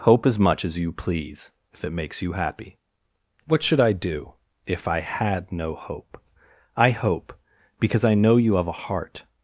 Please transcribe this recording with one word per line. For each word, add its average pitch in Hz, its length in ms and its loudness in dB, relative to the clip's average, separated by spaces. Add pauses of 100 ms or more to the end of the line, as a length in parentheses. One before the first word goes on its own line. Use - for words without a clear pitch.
"Hope 135 240 4
as 117 140 4
much 92 260 2
as 85 140 -6
you 85 120 -4
please, 76 600 -8 (220)
if - 120 -10
it 78 60 -6
makes 80 300 -8
you 90 100 -4
happy." 82 480 -8 (680)
"What 156 160 0
should 151 180 2
I 117 140 4
do, 82 400 -6 (320)
if 92 220 -6
I 82 120 0
had 92 520 -4
no 80 240 -6
hope? - 440 -14 (560)
I 123 160 4
hope, - 460 -4 (420)
because 110 240 2
I 110 100 4
know 110 240 6
you 113 160 4
have 87 140 2
a 85 40 -6 (160)
heart." - 360 -8 (200)